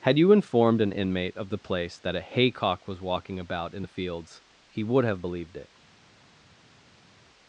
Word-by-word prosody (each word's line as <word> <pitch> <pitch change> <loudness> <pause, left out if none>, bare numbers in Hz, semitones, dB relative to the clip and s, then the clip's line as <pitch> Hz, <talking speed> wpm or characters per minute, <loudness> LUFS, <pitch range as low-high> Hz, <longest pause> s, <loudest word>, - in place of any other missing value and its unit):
Had 130 +2 +4
you 170 +6 +8
informed 115 - +6
an 105 -2 +2
inmate 95 -2 -3
of 110 -3 -8
the 105 - -5
place 90 -1 -5
that 90 0 -4
a 90 - -3
haycock 125 -7 +1
was 95 -3 -9
walking 90 +1 -5
about 85 -1 -7
in 100 - -8
the 90 - -9
fields, 90 -3 -9 0.3
he 110 - -6
would 125 +4 +3
have 100 -6 -2
believed 90 -2 -8
it. - - -14
95 Hz, 175 wpm, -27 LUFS, 90-115 Hz, 0.3 s, you